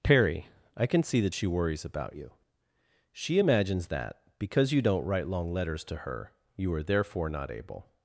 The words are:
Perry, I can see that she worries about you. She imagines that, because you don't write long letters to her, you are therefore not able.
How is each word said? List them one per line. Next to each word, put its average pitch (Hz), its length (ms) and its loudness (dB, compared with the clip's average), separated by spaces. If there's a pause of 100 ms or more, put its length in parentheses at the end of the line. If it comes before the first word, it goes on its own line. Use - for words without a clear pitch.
Perry, 101 440 4 (280)
I 113 120 0
can 170 160 2
see 123 180 2
that 98 140 0
she - 120 -4
worries 85 380 0
about 73 320 -8
you. 69 200 -14 (800)
She - 280 0
imagines 101 500 4
that, 62 340 -8 (160)
because 135 360 2
you 139 80 4
don't 95 240 2
write 90 220 -2
long 87 260 -2
letters 82 320 -4
to 82 120 -8
her, 60 360 -10 (220)
you 95 180 -2
are 78 100 -2
therefore 92 460 0
not 69 200 -6
able. 55 360 -12 (180)